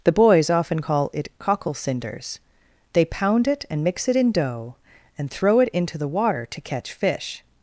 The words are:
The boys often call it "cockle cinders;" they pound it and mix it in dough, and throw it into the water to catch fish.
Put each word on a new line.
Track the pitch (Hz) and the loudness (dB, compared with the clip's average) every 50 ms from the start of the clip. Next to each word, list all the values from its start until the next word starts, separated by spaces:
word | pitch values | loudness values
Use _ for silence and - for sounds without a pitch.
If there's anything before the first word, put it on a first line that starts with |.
| _ | _
The | 175 | 2
boys | 160 208 226 220 196 160 147 - | 4 6 6 6 6 6 4 2
often | 170 170 165 - 165 160 | 0 0 0 -2 -4 -4
call | 147 - 151 143 143 - | -2 0 0 0 0 -2
it | - 147 143 - _ _ | -4 -8 -8 -8 _ _
"cockle | - - 202 202 - 160 143 | -2 -2 -2 -2 -2 -6 -6
cinders;" | - - 143 131 123 - 107 - - - - - - _ _ _ _ _ _ _ _ _ _ | -4 -4 -4 -4 -4 -6 -8 -10 -12 -12 -14 -16 -16 _ _ _ _ _ _ _ _ _ _
they | - 170 165 | 2 2 2
pound | 160 - - 202 196 214 233 233 | 2 -2 -2 0 2 2 2 2
it | 269 285 285 - _ | 2 0 -2 -4 _
and | 156 151 | -4 -2
mix | 151 175 185 - - | 0 -2 -2 -2 -2
it | - 240 | 0 2
in | 262 254 240 | 2 2 2
dough, | 208 175 147 131 120 117 113 120 127 _ _ _ _ _ _ _ _ | 2 0 -2 -2 -4 -8 -10 -12 -16 _ _ _ _ _ _ _ _
and | - 143 135 | -8 -8 -8
throw | - - 190 202 214 247 | -4 0 2 4 6 6
it | 254 240 | 4 2
into | - 175 175 170 - 147 | 2 -2 -2 -2 -4 -6
the | 147 | -6
water | 139 147 196 226 226 165 123 117 | -4 -2 0 0 0 -2 -2 -6
to | - - - | -10 -12 -14
catch | - - 143 123 - - | -8 -6 -6 -6 -6 -10
fish. | - _ - 185 143 - - - - - _ _ _ _ | -8 _ -2 -2 -2 -2 -8 -12 -14 -16 _ _ _ _